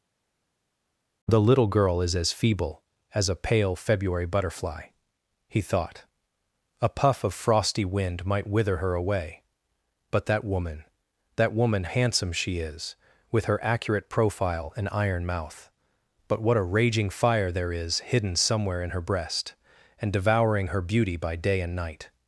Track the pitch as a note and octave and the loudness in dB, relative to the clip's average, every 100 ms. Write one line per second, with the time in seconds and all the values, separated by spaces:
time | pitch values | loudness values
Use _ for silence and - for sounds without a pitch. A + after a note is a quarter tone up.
0 | _ _ _ _ _ _ _ _ _ _ | _ _ _ _ _ _ _ _ _ _
1 | _ _ - A2 G#2+ C3 A2 G#2 F#2+ F2 | _ _ 4 6 8 6 6 4 4 2
2 | F2 F2+ E2+ - A#2 F#2+ D#2 - _ _ | 0 0 -2 0 0 2 -2 -6 _ _
3 | _ A2 G2 F#2 - A2+ G2 F2+ - G#2 | _ -4 -2 -4 0 2 2 -2 0 0
4 | F#2+ F2 F2 G2 F2+ - E2+ D#2 - _ | 0 -2 -2 -2 -2 -6 -8 -8 -16 _
5 | _ _ _ _ _ A2+ - F#2+ D#2+ - | _ _ _ _ _ -4 0 -2 -2 -12
6 | _ _ _ _ _ _ _ _ A#2+ - | _ _ _ _ _ _ _ _ -4 2
7 | C#3 B2+ G#2 - - A2 G2 - F#2+ G2 | 2 2 -4 -2 2 2 2 -2 -2 -2
8 | F#2 F2 F2+ G2+ G#2 G#2 G#2 F2 F#2 F2 | -2 -4 -2 -2 0 0 0 -2 -2 -2
9 | F2+ G2+ D#2+ - _ _ _ _ _ _ | 0 -2 -4 -14 _ _ _ _ _ _
10 | _ G#2 - G#2+ G#2+ F#2+ F2 D#2 - _ | _ -2 0 -2 0 -2 -4 -8 -16 _
11 | _ _ _ - A2+ A2 A#2+ G#2 F2 B2 | _ _ _ 0 0 2 2 2 0 0
12 | B2 - F#2 E2+ - F2 D#2+ D#2 - - | 0 0 -2 -4 -4 -4 -6 -10 -14 -16
13 | _ _ _ A#2 - G#2 A2 A#2 - G#2 | _ _ _ -2 0 0 0 -2 0 -2
14 | - - A2 - F#2 E2+ D2+ - G2 G#2 | -2 0 0 2 -2 -2 -6 -6 -4 -2
15 | G#2 F2+ F2 F2+ D#2+ - - _ _ _ | 0 0 -2 -4 -6 -14 -20 _ _ _
16 | _ _ _ G#2+ A2 A#2 F2 G#2 A#2+ A2 | _ _ _ -2 2 2 2 2 4 2
17 | G2+ - A#2+ A2+ F#2 F2+ F2 E2+ E2 - | 0 2 2 2 0 -2 -2 -4 -4 -6
18 | - B2 G2+ F2 - A2 G2+ F2+ F2 F2+ | 0 0 0 0 0 0 0 -2 -4 -4
19 | E2+ F#2 D#2+ - - - _ _ _ _ | -2 -2 -2 -6 -8 -16 _ _ _ _
20 | G#2+ G2+ G2 A2+ A2+ G#2 F#2 G2 F2 A2+ | -2 0 2 4 4 2 0 -2 0 0
21 | G2+ E2+ E2 E2+ G2 F#2+ F2 F2+ E2 D#2 | 0 -2 -4 -2 0 0 -2 -4 -6 -10
22 | - _ | -20 _